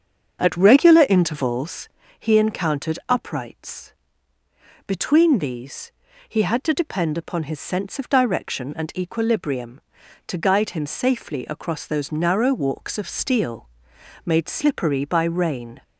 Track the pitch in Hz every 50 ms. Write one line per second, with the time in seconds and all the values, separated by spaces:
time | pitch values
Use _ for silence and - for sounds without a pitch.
0 | _ _ _ _ _ _ _ - 180 180 - 175 185 202 254 277 - 339 320 330
1 | 311 - 196 180 170 - 156 - 139 123 120 123 143 - - - - _ _ _
2 | _ _ _ _ - 226 220 214 214 220 - - 185 160 151 143 - 160 160 -
3 | _ - 247 247 - - - 135 120 117 - _ - - - - - - _ _
4 | _ _ _ _ _ _ _ _ _ _ _ _ _ - - _ _ - 196 175
5 | - - 285 320 339 339 285 190 160 131 123 120 123 143 - - - - _ _
6 | _ _ _ - - _ - 220 196 170 214 262 _ - 294 - 311 _ - 196
7 | 170 156 151 165 - - - 170 156 131 160 - - - 185 185 202 196 - -
8 | 262 - 277 262 254 226 185 - - - - - 127 135 156 - 160 156 - 185
9 | 185 - - 226 226 226 233 196 - 151 135 127 120 117 120 135 _ _ _ _
10 | - - - _ _ - - 165 - 196 190 208 214 - - 170 151 143 - -
11 | - 254 254 - - - 156 127 123 - 151 _ - - 160 - - - 151 151
12 | 139 - 156 151 170 170 185 208 233 269 269 196 147 135 - - _ - - -
13 | 196 - - - - - 254 240 170 120 117 113 - _ _ _ _ _ _ -
14 | - - - - _ 175 165 165 156 - - - - 294 285 - - 156 143 135
15 | 139 - 175 165 165 170 170 175 180 165 143 123 120 117 117 - _ _ _